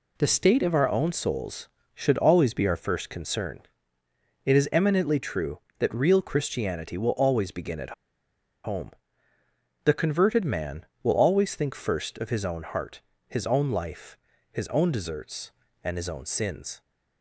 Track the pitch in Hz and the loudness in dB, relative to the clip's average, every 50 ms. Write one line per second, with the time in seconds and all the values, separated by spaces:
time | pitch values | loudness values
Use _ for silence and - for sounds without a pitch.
0 | _ _ _ _ 147 143 - - - 185 233 277 - 175 165 147 139 117 104 113 | _ _ _ _ 0 0 0 4 4 4 4 4 2 2 2 2 2 2 2 0
1 | 143 175 170 - - 104 73 65 60 52 - - - _ _ _ _ _ _ - | 0 0 -2 -2 -2 -2 -2 -2 -6 -8 -10 -14 -16 _ _ _ _ _ _ -2
2 | - - 131 - - 147 175 180 151 117 - - 98 98 85 - - 101 90 82 | 0 2 2 4 6 6 6 6 4 2 2 0 2 2 0 0 0 -2 -2 -2
3 | - - - 90 80 - - 113 95 80 - - - _ _ _ _ _ _ _ | -4 -8 -10 -10 -8 -6 -4 -4 -4 -6 -8 -12 -18 _ _ _ _ _ _ _
4 | _ _ _ _ _ _ _ _ _ 139 135 143 139 - - 165 190 202 196 185 | _ _ _ _ _ _ _ _ _ 4 4 4 4 4 2 2 2 4 2 2
5 | 180 147 151 139 - - - 95 82 71 73 - _ _ _ _ 123 - - 117 | 2 2 0 0 0 -4 -4 -2 -2 -2 -4 -8 _ _ _ _ -2 -2 0 0
6 | 135 170 190 190 185 - - 147 - - - 127 110 95 87 80 80 - 87 92 | 2 4 4 4 2 0 -2 -2 -2 -2 -6 -4 -2 -2 -4 -4 -6 -8 -6 -2
7 | 110 120 - - 135 135 131 117 98 87 - 90 80 - 82 78 64 - - _ | 0 0 2 2 2 2 4 2 0 -2 -4 -8 -6 -6 -6 -6 -6 -10 -12 _
8 | _ _ _ _ _ _ _ _ _ _ _ _ - 110 101 90 69 52 - _ | _ _ _ _ _ _ _ _ _ _ _ _ -6 -6 -4 -4 -6 -8 -14 _
9 | _ _ _ _ _ _ _ _ _ _ _ _ _ _ _ _ _ 156 143 - | _ _ _ _ _ _ _ _ _ _ _ _ _ _ _ _ _ 0 2 2
10 | - 160 147 165 185 214 214 233 190 151 101 80 78 71 69 82 - _ _ _ | 0 -2 2 4 2 4 4 0 0 0 -2 -2 -4 -6 -8 -10 -14 _ _ _
11 | - 117 - - 127 165 190 196 202 190 - - 156 135 - - - - 87 76 | 0 0 4 4 4 4 4 2 0 0 -2 -4 -4 -6 -6 -6 -2 -2 -2 -2
12 | - - - - 117 - 123 107 101 90 85 82 80 - - 90 69 58 - - | -2 -6 -8 -8 -4 -4 -2 -2 -2 -4 -4 -6 -8 -6 -6 -6 -6 -6 -14 -20
13 | _ _ _ _ _ _ - 120 92 - 127 139 147 139 117 90 85 82 76 - | _ _ _ _ _ _ -6 -4 0 0 0 2 2 0 -2 -2 -4 -4 -10 -12
14 | - - - _ _ _ _ _ _ _ _ - 101 - - 139 175 180 143 107 | -16 -20 -20 _ _ _ _ _ _ _ _ -6 -6 0 0 2 2 2 0 -2
15 | 87 82 80 76 - - - - - - _ _ _ _ _ _ _ 87 87 90 | -4 -4 -8 -8 -10 -12 -14 -14 -14 -16 _ _ _ _ _ _ _ -4 -4 -2
16 | 85 87 80 69 76 - - - 110 101 80 - - - - - _ _ _ _ | -4 -4 -6 -8 -8 -8 -4 -4 -4 -4 -4 -8 -12 -14 -14 -16 _ _ _ _
17 | _ _ _ _ | _ _ _ _